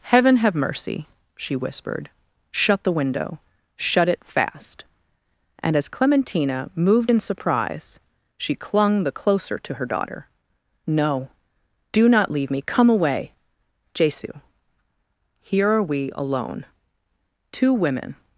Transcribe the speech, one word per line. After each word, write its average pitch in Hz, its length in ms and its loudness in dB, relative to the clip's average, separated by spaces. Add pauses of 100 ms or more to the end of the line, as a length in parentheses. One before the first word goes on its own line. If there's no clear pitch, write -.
"Heaven 254 360 4
have 220 180 2
mercy!" - 520 -4 (280)
she - 200 -6
whispered; - 540 -8 (420)
"shut - 320 0
the 190 80 2
window! 135 480 -4 (360)
Shut - 340 2
it - 140 -4
fast!" - 600 -4 (760)
and 160 160 -2
as 147 140 0
Clementina 175 880 0
moved 220 360 2
in 233 100 4
surprise, - 800 -4 (380)
she - 180 -4
clung 208 480 2
the 175 80 0
closer - 480 -2
to - 160 -8
her 127 100 -4
daughter. - 420 -6 (600)
"No, 151 420 0 (640)
do 226 180 6
not 220 220 4
leave 143 180 -4
me! 139 120 -4
Come - 280 4
away! 160 440 0 (600)
Jesu! - 340 0 (1120)
here 196 280 0
are 220 140 2
we 143 300 -2
alone, 135 520 -4 (840)
two 262 220 2
women!" 147 420 -2 (240)